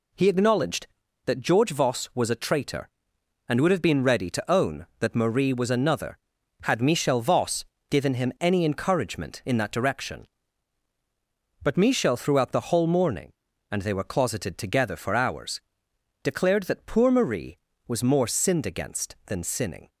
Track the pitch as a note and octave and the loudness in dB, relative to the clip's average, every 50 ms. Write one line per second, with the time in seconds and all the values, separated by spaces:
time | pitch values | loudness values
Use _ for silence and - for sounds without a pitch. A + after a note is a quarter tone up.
0 | _ _ _ - F3+ G3 F3+ F#3 G3+ A3 A3 F#3 B2+ E2+ - - - _ _ _ | _ _ _ 2 2 2 4 4 4 4 4 2 0 -2 -4 -8 -10 _ _ _
1 | _ _ _ _ _ - B2 C3+ - - E3+ G3+ A#3 G#3 D3+ C3+ C#3+ B2 B2 - | _ _ _ _ _ -2 -2 -2 2 4 4 4 4 2 2 0 0 0 0 -4
2 | - - _ B2 A#2+ G#2+ A#2 - - - F3 D3 A#2+ - - C2 - _ _ _ | -10 -8 _ -2 0 0 0 -4 -2 -2 -2 -2 -2 -4 -8 -10 -10 _ _ _
3 | _ _ _ _ _ _ _ _ _ - B2 A#2+ D3 F3 G3 F3+ D#3 E3+ D3 C#3 | _ _ _ _ _ _ _ _ _ 0 2 2 4 4 2 2 4 2 2 4
4 | B2 C3 B2 G#2 F#2 F2 - - - - E3+ F#3+ D3+ F2+ D2+ C#2+ - _ _ _ | 4 2 2 2 -2 -4 -6 -6 -2 2 2 2 2 0 -4 -8 -14 _ _ _
5 | - G#2+ - A#2+ A2+ A2+ A2 C3+ C#3 C3+ C3 A#2+ B2 A#2 B2+ A#2+ C3 D#3+ D3 A2 | -4 -2 0 0 0 2 2 0 0 0 0 -2 -2 0 0 0 2 0 0 -2
6 | - - - _ _ _ _ _ _ _ _ _ - - C3 A2 B2 C#3+ E3 - | -4 -12 -12 _ _ _ _ _ _ _ _ _ -2 -2 0 2 2 2 2 2
7 | - D3+ C3+ A#2+ A2+ D3 F3+ D3 F#2 - - - - _ _ _ _ _ D3 C#3+ | 0 0 0 0 2 2 2 2 2 -2 -6 -8 -10 _ _ _ _ _ 0 2
8 | C3+ C#3 B2+ A#2+ B2+ B2+ - _ E3+ F3 F#3 F3+ E3+ D3+ C#3+ - - - F#3+ D#3+ | 2 0 -2 0 -2 -4 -2 _ 0 2 2 2 2 0 0 -2 0 0 0 0
9 | A2 F2 - - D#2 C2+ - - _ - B2+ A2 G#2 - - A#2+ A#2 C3+ B2+ - | -2 -6 -6 -10 -10 -10 -12 -10 _ -2 0 0 0 -2 -2 0 0 0 -2 -4
10 | - - - - A2+ _ _ _ _ _ _ _ _ _ _ _ _ _ _ _ | -10 -12 -12 -14 -16 _ _ _ _ _ _ _ _ _ _ _ _ _ _ _
11 | _ _ _ _ _ _ _ _ _ _ _ _ - D3 - E3+ F#3+ B3+ B3+ - | _ _ _ _ _ _ _ _ _ _ _ _ -4 -2 2 4 2 4 2 2
12 | - D#3 B2 - - - C#3+ C3+ B2 - - B2 - - - E3+ E3 E3 E3+ F3+ | 0 0 0 0 0 2 2 2 2 2 -2 -4 -2 2 2 2 4 4 2 2
13 | F#3 D#3+ G#2 D2+ - - _ _ _ _ _ _ _ _ G#2 G#2 F2+ G#2+ G2+ F#2+ | 2 0 -2 -4 -10 -14 _ _ _ _ _ _ _ _ -6 -4 -2 -2 -2 -2
14 | F#2+ _ - D3 B2+ A#2 A2 G#2 - G2 E2+ - - F#2+ - C3+ C3 G2 F2 - | -4 _ 0 0 0 0 -2 -6 -8 -8 -8 -8 -6 -2 0 0 0 -2 -4 -8
15 | - G2 G2 A#2 B2+ A2+ D#2+ B1+ A#1 - - - _ _ _ _ _ _ _ _ | -4 -2 -2 0 0 -2 -4 -8 -10 -12 -12 -12 _ _ _ _ _ _ _ _
16 | _ _ _ _ _ C#3+ - - - F#3 G3 G#3+ F#3 - - _ _ - - A3 | _ _ _ _ _ -4 -2 0 2 2 2 2 0 -2 -6 _ _ -2 2 4
17 | A#3+ C4 B3+ B3 A#3 C#3+ A2 E2+ B1+ B1+ - _ _ _ _ _ _ - A#2+ G#2+ | 4 4 4 2 2 0 -2 -6 -6 -10 -16 _ _ _ _ _ _ -6 -4 0
18 | B2 B2 C#3+ C#3+ A#2+ G#2+ - - - G3 F3+ E3 - G2 E2 - D2+ A1+ - - | 2 2 2 2 2 0 -2 -2 0 0 0 0 -2 -4 -6 -6 -10 -8 -8 -8
19 | - - - _ _ - G#2+ F2 E2+ - - - C3 F#2 C#2 G1+ - _ _ _ | -10 -10 -12 _ _ -6 -6 -6 -4 -6 -6 -4 -6 -6 -6 -12 -18 _ _ _